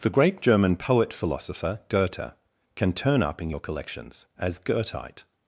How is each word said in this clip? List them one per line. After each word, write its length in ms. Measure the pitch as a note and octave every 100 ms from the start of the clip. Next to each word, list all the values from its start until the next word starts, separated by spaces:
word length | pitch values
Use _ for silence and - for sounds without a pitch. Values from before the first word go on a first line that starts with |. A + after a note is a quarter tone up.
The 80 | A2
great 320 | A2 D#3+ G3
German 360 | B2 G#2 F#2+ F2
poet 360 | - B2 G#2+
philosopher, 680 | - E2+ C#2 - - E2+ G#2+ _
Goethe, 460 | G2 F#2 - A#1+ _ _ _ _
can 180 | - F#2
turn 300 | F2 C3+ C#3+
up 180 | D2+ -
in 120 | E2
your 100 | D2
collections 680 | - D2+ - - A1+ - - -
as 220 | F#2 F2
goethite. 640 | - A2+ G#2+ C#2 B1 - _ _